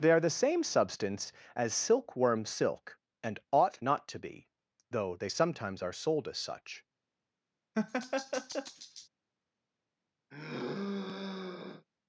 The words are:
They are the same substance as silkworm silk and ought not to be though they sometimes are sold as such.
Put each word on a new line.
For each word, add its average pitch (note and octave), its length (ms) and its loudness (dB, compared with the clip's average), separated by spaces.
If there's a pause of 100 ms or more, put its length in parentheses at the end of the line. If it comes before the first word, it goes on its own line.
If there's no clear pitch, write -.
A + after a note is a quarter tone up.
They D#3 80 8
are E3 100 10
the D#3+ 120 4
same D#4+ 320 2
substance G2+ 680 0 (260)
as A#2+ 180 0
silkworm B2 680 2
silk - 560 -2 (200)
and G#2+ 200 -6 (100)
ought E3 320 4
not C3+ 280 0
to - 120 -12
be - 280 -14 (420)
though G2 260 -2
they G2 140 -6
sometimes A2 560 -2
are F2+ 80 -2
sold D3+ 360 -2
as - 100 -10
such. - 460 -10 (4000)